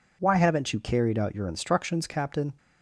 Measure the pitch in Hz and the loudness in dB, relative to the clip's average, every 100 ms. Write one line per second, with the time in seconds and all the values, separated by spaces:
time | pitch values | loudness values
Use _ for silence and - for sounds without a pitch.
0 | _ _ 185 190 170 156 131 110 - 120 | _ _ 2 6 4 4 -2 -4 0 0
1 | 117 110 101 104 95 82 - 175 - 170 | 2 0 -2 -2 -6 -6 -2 -2 0 -4
2 | - 156 143 151 147 - _ _ | -4 -4 -4 -4 -4 -8 _ _